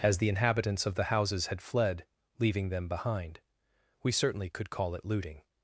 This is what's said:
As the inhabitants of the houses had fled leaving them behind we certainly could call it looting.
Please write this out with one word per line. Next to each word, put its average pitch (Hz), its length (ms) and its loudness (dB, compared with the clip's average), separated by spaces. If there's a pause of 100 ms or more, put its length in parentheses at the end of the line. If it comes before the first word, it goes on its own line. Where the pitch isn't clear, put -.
As 104 160 4
the 107 120 4
inhabitants 110 560 2
of 101 100 0
the 98 100 2
houses 101 420 0
had 95 140 -6
fled 101 440 0 (320)
leaving 101 320 2
them 90 180 -2
behind 87 520 -4 (640)
we 127 100 2
certainly 101 380 0
could - 200 -6
call 90 240 -2
it 87 100 -8
looting. 85 380 -2 (220)